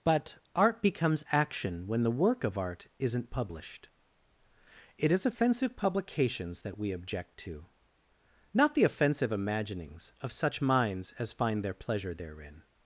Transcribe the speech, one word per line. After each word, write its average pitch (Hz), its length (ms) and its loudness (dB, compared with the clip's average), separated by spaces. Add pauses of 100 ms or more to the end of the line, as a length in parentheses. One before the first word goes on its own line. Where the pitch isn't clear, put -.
But 156 340 0 (180)
art 220 260 4
becomes 165 500 2
action 95 560 0
when 113 160 2
the 117 80 4
work 190 320 0
of 101 160 -2
art 90 280 -6 (120)
isn't 120 320 -2
published. 90 580 -8 (1080)
It 156 140 2
is 190 140 2
offensive 247 520 2
publications 135 840 -2
that 101 160 -8
we 104 140 -2
object 90 480 -6
to, 80 260 -10 (880)
not 285 220 4
the 277 80 6
offensive 143 500 2
imaginings 98 880 -4
of 127 120 -6
such - 280 -2
minds 120 580 2
as 113 140 -2
find 110 300 0
their 98 100 -4
pleasure 95 420 -4
therein. 76 480 -12 (240)